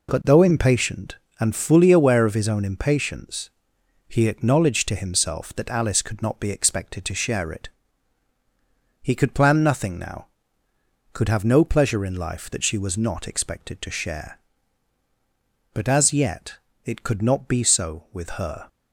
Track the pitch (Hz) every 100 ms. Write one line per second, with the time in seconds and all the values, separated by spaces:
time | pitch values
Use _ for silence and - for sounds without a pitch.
0 | - 131 - 151 185 165 131 123 - -
1 | 98 - _ _ 110 - - 160 180 175
2 | 139 120 110 110 104 104 98 95 143 147
3 | - 60 - - - _ _ _ _ _
4 | _ - 110 - 113 143 165 110 - 101
5 | 98 87 - 78 - - - 117 113 95
6 | - 110 110 - 104 - - 95 - -
7 | - 95 - 107 80 - - _ _ _
8 | _ _ _ _ _ _ _ _ _ _
9 | - 123 135 - 139 151 156 131 101 87
10 | 85 - - _ _ _ _ _ _ _
11 | _ - 107 110 110 131 165 151 139 110
12 | 95 90 82 85 - 135 - 107 95 90
13 | 113 - - - - 85 - 90 - -
14 | 90 76 - - _ _ _ _ _ _
15 | _ _ _ _ _ _ _ 113 104 139
16 | 143 143 127 82 - - _ _ - 117
17 | - 104 113 135 131 123 113 - 85 80
18 | _ 90 82 - 87 - - _ _